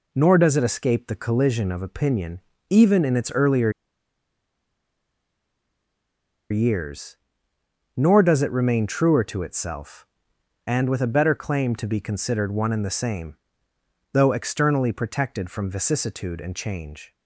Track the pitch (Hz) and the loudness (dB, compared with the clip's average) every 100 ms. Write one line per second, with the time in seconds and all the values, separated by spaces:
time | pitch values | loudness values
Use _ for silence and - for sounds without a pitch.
0 | _ 131 160 185 165 143 120 - 131 117 | _ 0 4 6 4 2 0 0 0 0
1 | - 117 - 117 139 117 95 90 92 - | -2 -8 -2 0 2 0 -2 -4 -8 -4
2 | 147 117 85 90 _ _ _ 202 220 196 | -2 -2 -4 -10 _ _ _ 4 6 4
3 | 139 123 - 127 143 135 113 - _ _ | 2 0 -2 0 2 2 0 -2 _ _
4 | _ _ _ _ _ _ _ _ _ _ | _ _ _ _ _ _ _ _ _ _
5 | _ _ _ _ _ _ _ _ _ _ | _ _ _ _ _ _ _ _ _ _
6 | _ _ _ _ _ 107 117 101 73 71 | _ _ _ _ _ 0 0 0 -4 -10
7 | - - _ _ _ _ _ _ _ - | -16 -20 _ _ _ _ _ _ _ -2
8 | 151 208 175 147 139 127 123 117 107 - | 4 6 6 2 2 0 0 0 -2 0
9 | 165 147 104 98 82 - 87 76 71 - | 2 2 0 -6 -6 -6 -6 -8 -12 -20
10 | _ _ _ _ _ _ - 123 131 131 | _ _ _ _ _ _ -4 -2 0 0
11 | 120 135 156 151 - 143 131 113 104 110 | 0 2 2 0 -2 -2 0 -2 -2 -4
12 | - 101 - 110 101 101 110 110 101 - | -4 -6 -2 -2 -2 -2 -2 -2 -2 -4
13 | 123 98 80 - _ _ _ _ _ _ | -4 -6 -10 -16 _ _ _ _ _ _
14 | _ 135 135 117 - - 147 143 127 - | _ 2 4 2 -4 0 2 2 0 -2
15 | 117 - 135 - 90 - 98 95 - 151 | -4 -2 -4 -4 -8 -6 -6 -4 -2 -2
16 | 110 - 92 82 78 92 113 92 76 76 | -4 -6 -8 -8 -8 -8 -8 -8 -10 -16
17 | - _ | -20 _